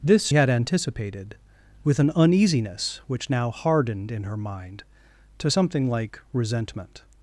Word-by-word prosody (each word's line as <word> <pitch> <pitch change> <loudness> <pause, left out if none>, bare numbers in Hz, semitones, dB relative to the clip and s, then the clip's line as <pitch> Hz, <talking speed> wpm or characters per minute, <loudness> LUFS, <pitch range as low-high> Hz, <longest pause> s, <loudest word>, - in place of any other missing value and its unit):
This 205 +7 +5
had 145 -2 +6
anticipated, 115 - -2 0.5
with 145 0 +2
an 145 +1 +4
uneasiness 160 - +3
which 125 -1 -5
now 120 -3 0
hardened 115 -8 -1
in 110 -3 -7
her 105 +2 -8
mind 100 -2 -11 0.5
to 150 - -1
something 150 -6 +1
like 115 -3 -5
resentment. 115 -3 -5
120 Hz, 135 wpm, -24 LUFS, 105-150 Hz, 0.5 s, had